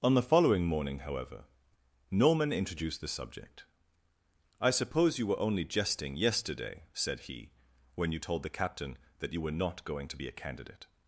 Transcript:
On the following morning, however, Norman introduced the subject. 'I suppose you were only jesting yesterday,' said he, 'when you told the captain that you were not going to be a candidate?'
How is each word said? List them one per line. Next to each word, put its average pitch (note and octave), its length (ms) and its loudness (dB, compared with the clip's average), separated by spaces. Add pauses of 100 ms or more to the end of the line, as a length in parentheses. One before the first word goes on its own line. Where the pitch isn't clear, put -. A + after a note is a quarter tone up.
On B2+ 120 6
the B2 80 6
following B2+ 420 6
morning, C#2+ 340 0
however, C2 440 -6 (640)
Norman D3 420 4
introduced E2 500 -4
the D2+ 60 -8
subject. - 580 -12 (920)
'I B2 120 4
suppose D3+ 480 2
you A2+ 80 0
were G2 120 2
only G2+ 240 2
jesting D2 520 -2
yesterday,' C#2+ 760 -2
said - 300 -6
he, A#1 300 -14 (420)
'when E2+ 180 0
you E2 60 -2
told E2 240 -4
the D2+ 80 -8
captain C#2 480 -6 (220)
that D2+ 120 -6
you E2 100 -4
were D#2 100 -4
not E2+ 320 -2
going C#2+ 240 -6
to C2 100 -12
be C2 140 -8
a - 20 -8
candidate?' - 560 -12 (200)